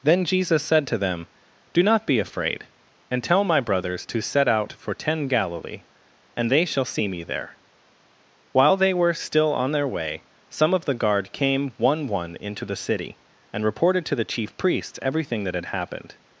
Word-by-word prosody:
Then 175 +5 +4
Jesus 175 -5 +2
said 155 -2 +3
to 115 - 0
them:," 90 -4 -2 0.5
Do 175 - +5
not 220 +2 +3
be 130 -5 +4
afraid; 100 - -3 0.4
and 125 -1 -1
tell 190 +4 +4
my 170 -6 +3
brothers 95 -7 -2
to 115 - -2
set 140 +5 +2
out 110 -3 +2
for - - -6
ten 155 -2 -2
Galilee, 90 -11 -2 0.5
and 120 -1 0
they 150 +7 +5
shall 135 -6 0
see 110 - -1
me 90 -3 -6
there." - - -6 0.9
While 135 +9 +6
they 190 0 +4
were 175 -1 +3
still 155 -2 +1
on 130 +1 0
their 145 -1 +1
way, 80 - -4 0.3
some 155 +4 +2
of 185 -2 +1
the 140 - +1
guard 105 -5 0
came 135 +1 0
one 150 +1 +2
one 85 -7 -4
into 105 0 -7
the - - -4
city, - - -4 0.4
and 105 +2 -3
reported 170 - +2
to - - 0
the 115 -4 -1
Chief 115 -2 -5
Priests 185 - -1
everything 135 -6 -2
that 90 -2 -3
had 90 0 -4
happened. - - -6
135 Hz, 190 wpm, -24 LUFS, 105-160 Hz, 0.9 s, While